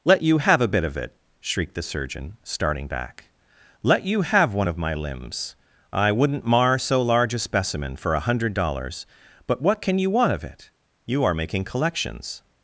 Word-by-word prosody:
"Let 185 +2 +6
you 160 0 +5
have 145 - +5
a 120 - +4
bit 100 -3 +1
of 80 -4 -4
it!" - - -7 0.2
shrieked - - -3
the - - -4
Surgeon, 65 -3 -7
starting 75 -2 -3
back. 60 -2 -9 0.5
"Let - - +4
you 200 +1 0
have 135 - +4
one 100 -2 0
of 85 -1 -3
my 80 -1 -2
limbs! 70 -5 -7 0.4
I 105 +2 +3
wouldn't 140 +3 +1
mar 125 +2 +5
so 130 0 +1
large 120 0 +3
a - - -1
specimen 90 - -2
for - - -2
a - - +1
hundred 115 -3 -1
dollars; 70 -10 -4 0.4
but - - -1
what 205 +7 +2
can 190 -1 +1
you 190 0 +1
want 240 +4 +4
of - - -4
it? - - -15 0.3
You 135 +4 -1
are 90 - +3
making 90 +4 -3
collections!" 165 +9 -3
115 Hz, 195 wpm, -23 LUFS, -, 0.5 s, Let